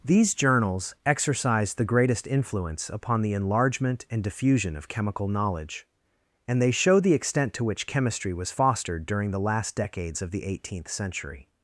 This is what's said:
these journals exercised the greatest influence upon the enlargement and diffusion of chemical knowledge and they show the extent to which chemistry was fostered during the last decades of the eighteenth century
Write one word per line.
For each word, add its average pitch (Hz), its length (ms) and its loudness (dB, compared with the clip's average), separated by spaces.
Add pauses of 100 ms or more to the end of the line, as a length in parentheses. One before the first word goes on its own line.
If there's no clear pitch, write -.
these 202 300 4
journals 110 600 2 (100)
exercised 127 720 0
the 120 80 2
greatest 123 400 2
influence 98 640 -2
upon 113 320 -2
the 104 120 0
enlargement 120 760 0
and 113 140 -2
diffusion 101 520 0
of 73 120 -10
chemical 104 400 -2
knowledge 98 600 -2 (600)
and 123 120 2
they 123 120 6
show 185 280 4
the 185 140 4
extent 135 400 0
to 123 100 -4
which 107 220 -2
chemistry 117 480 -2
was 90 180 -4
fostered 95 560 -2
during 104 260 -2
the 98 140 -2
last 107 300 -2
decades 90 460 -4
of 87 100 -6
the 98 120 -4
eighteenth 92 440 -8
century 80 640 -8 (140)